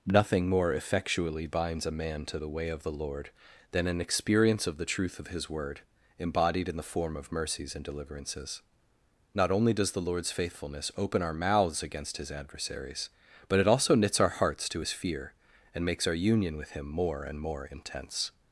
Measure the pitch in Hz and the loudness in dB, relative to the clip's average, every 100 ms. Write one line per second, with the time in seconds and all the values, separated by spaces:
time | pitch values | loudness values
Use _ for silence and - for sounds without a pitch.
0 | - 101 107 98 90 92 87 78 - 95 | 6 4 6 2 4 2 2 0 0 -2
1 | - - 85 80 80 85 82 80 80 80 | 0 0 0 -2 -4 -2 -2 -2 -4 -4
2 | 80 76 73 80 76 78 82 80 82 73 | -4 -4 -6 -6 -6 -4 -4 -4 -6 -6
3 | 76 71 71 _ - - _ 87 87 87 | -6 -6 -10 _ -20 -20 _ 0 0 0
4 | 85 - - 107 113 110 - 76 85 - | -2 -2 4 6 6 4 -2 -4 -4 -2
5 | 90 - - 85 - 78 71 73 _ _ | -2 -4 -8 -8 -6 -6 -6 -8 _ _
6 | _ - 87 87 85 87 90 82 - 90 | _ -6 -2 4 4 2 -2 -4 -4 -2
7 | 82 76 67 82 80 - 69 80 76 71 | -2 -4 -4 -4 -2 -4 -6 -8 -8 -8
8 | 71 71 69 76 67 - _ _ _ _ | -10 -10 -10 -10 -10 -12 _ _ _ _
9 | _ _ _ 98 90 95 117 107 98 98 | _ _ _ 0 2 4 4 4 0 0
10 | 90 87 82 - 87 - 73 73 - - | -2 -2 -2 -4 -4 -4 -10 -8 -8 -4
11 | 98 104 85 80 90 107 90 73 78 78 | 0 0 0 -2 2 4 4 0 -6 -8
12 | 73 - 73 71 71 - - 69 67 - | -8 -8 -8 -8 -10 -10 -8 -8 -8 -8
13 | - _ _ - - 98 95 127 - 131 | -10 _ _ -20 2 6 8 6 6 6
14 | 101 - 92 - 90 71 - 87 78 - | 6 4 2 4 0 2 -4 -4 -4 -4
15 | 92 71 67 _ _ _ _ 87 85 87 | -4 -4 -8 _ _ _ _ -2 -2 0
16 | 92 85 98 113 90 76 76 76 71 78 | 0 2 4 4 2 -2 -8 -8 -6 0
17 | 90 71 69 76 78 73 69 69 - 67 | 0 0 -6 -6 -4 -6 -8 -12 -10 -10
18 | - - - _ _ | -8 -6 -6 _ _